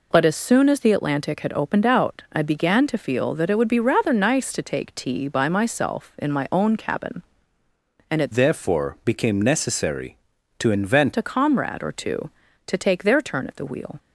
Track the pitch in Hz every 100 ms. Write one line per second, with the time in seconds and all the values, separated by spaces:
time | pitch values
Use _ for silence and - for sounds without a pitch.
0 | _ 170 160 - - 247 277 277 226 202
1 | 151 147 147 147 - - 147 208 226 247
2 | 147 - - - 151 151 170 214 285 220
3 | - 123 113 151 170 208 233 240 233 370
4 | 415 226 196 262 - - - 143 - -
5 | - 123 139 131 139 185 233 - 101 -
6 | - - 147 143 131 185 214 220 - -
7 | - - _ _ _ _ _ _ _ _
8 | _ 156 139 113 135 156 - 82 69 -
9 | - 113 120 98 110 156 - - 85 69
10 | 64 _ _ _ _ _ 117 101 95 135
11 | 135 226 - - 294 240 - - 76 -
12 | - - - _ _ _ - 185 202 180
13 | 202 277 - 139 - - 139 - - 151
14 | _